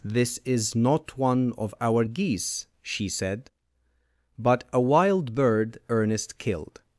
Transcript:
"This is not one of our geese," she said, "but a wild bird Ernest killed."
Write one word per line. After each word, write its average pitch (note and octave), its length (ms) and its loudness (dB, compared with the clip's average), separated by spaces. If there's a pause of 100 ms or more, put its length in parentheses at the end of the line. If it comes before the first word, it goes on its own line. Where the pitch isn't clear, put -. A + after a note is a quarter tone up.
"This A#2+ 420 -2
is A#2+ 300 0
not C3 420 2
one B2+ 400 0
of G#2+ 220 -6
our A#2 240 2
geese," A#2 640 -4 (160)
she - 280 -6
said, G2 400 -6 (880)
"but A#2+ 340 2
a B2+ 80 4
wild D3+ 540 2
bird A2+ 440 2 (120)
Ernest A2 480 0
killed." - 440 -6 (160)